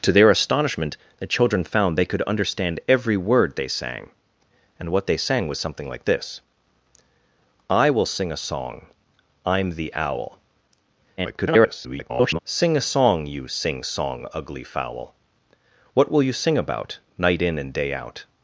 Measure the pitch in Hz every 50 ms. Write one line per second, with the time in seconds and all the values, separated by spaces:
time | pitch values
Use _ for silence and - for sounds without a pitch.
0 | - - 87 98 107 107 92 - - - 131 143 151 139 - - 80 76 - _
1 | _ _ _ _ 98 98 - - 120 113 104 95 85 - - 110 101 90 82 90
2 | 92 - - 95 - - 107 107 98 - - - 95 87 82 - _ - 131 123
3 | 117 117 107 95 90 101 123 127 98 76 - - 67 64 - - - 62 60 53
4 | 50 - _ _ _ _ _ _ _ _ _ _ _ _ _ _ 85 85 87 98
5 | - - 82 78 - - 135 123 92 76 71 - - 80 76 - 71 67 64 -
6 | _ - - - - - - - _ _ _ _ _ _ _ _ _ _ _ _
7 | _ _ _ _ _ _ _ _ _ _ _ _ _ - 92 107 131 151 135 113
8 | 92 - - - 95 85 78 - - - 80 69 64 62 55 - - _ _ _
9 | _ _ _ _ _ _ _ _ _ 92 92 95 95 92 82 82 80 - - -
10 | 78 71 67 60 57 - - _ _ _ _ _ _ _ _ _ _ _ _ _
11 | _ _ _ - 90 - - - 101 90 165 113 113 - - - - 62 65 -
12 | - - - 131 165 - 156 165 _ - - - 175 170 160 139 - - - 143
13 | 131 117 95 80 76 73 71 69 65 64 - - - 82 69 65 62 - - -
14 | 76 67 64 62 62 - - 80 71 71 73 65 62 - - - 65 60 62 60
15 | 65 - _ _ _ _ _ _ _ _ _ _ _ _ _ _ _ _ _ 123
16 | 139 - - 151 135 131 120 - - 165 160 123 76 71 65 53 - - - -
17 | _ _ _ - 87 90 90 80 87 87 82 76 67 67 65 76 71 69 69 65
18 | 60 58 - - - _ _ _